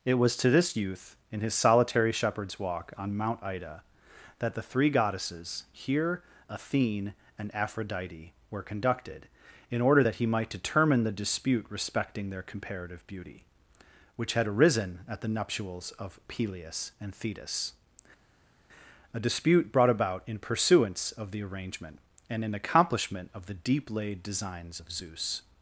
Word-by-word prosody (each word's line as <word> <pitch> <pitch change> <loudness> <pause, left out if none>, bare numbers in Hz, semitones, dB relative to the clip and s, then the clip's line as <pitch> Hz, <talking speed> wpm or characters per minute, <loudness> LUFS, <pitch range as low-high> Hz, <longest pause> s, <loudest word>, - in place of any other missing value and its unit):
It 125 0 +3
was 120 -1 +4
to 125 - +4
this 170 +6 +5
youth, 95 -4 -5 0.2
in 105 -2 -6
his 110 -1 -1
solitary 115 0 +6
shepherd's 105 -4 -2
walk 90 -3 -5
on 100 +1 -5
Mount 110 +2 -2
Ida, 95 -2 -8 0.6
that - - -2
the - - -5
three 135 +4 +3
goddesses, 90 - -1
Here, 155 - -1 0.3
Athene, 105 -7 -1 0.2
and 105 -1 -8
Aphrodite, 100 -6 -5 0.2
were - - -8
conducted, 125 +5 -2 0.4
in 120 - -2
order 140 +3 +7
that 115 -4 +3
he 120 - -1
might 115 0 0
determine 125 - +3
the 110 - 0
dispute 105 +3 0
respecting 100 -2 -3
their 95 -1 -8
comparative 90 -3 -10
beauty, 95 -3 -14 0.7
which 115 - -3
had 115 -1 +2
arisen 105 - +4
at 110 - -8
the - - -6
nuptials 100 -4 -4
of - - -12
Peleus 90 -8 -5
and 100 -2 -9
Thetis, 105 0 -4 1.4
a 115 - -6
dispute 160 +5 +4
brought 125 -2 +7
about 95 -5 0
in 110 -2 -7
pursuance 115 - +4
of 105 -3 -9
the 105 -1 -6
arrangement, 95 -5 -10 0.3
and 110 -1 -3
in 105 -1 -3
accomplishment 105 - +2
of 100 -5 -13
the 100 - -9
deep 125 - -1
laid 105 -4 -5
designs 90 -4 -6
of 85 0 -13
Zeus. 85 -1 -4
105 Hz, 150 wpm, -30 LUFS, 95-120 Hz, 1.4 s, order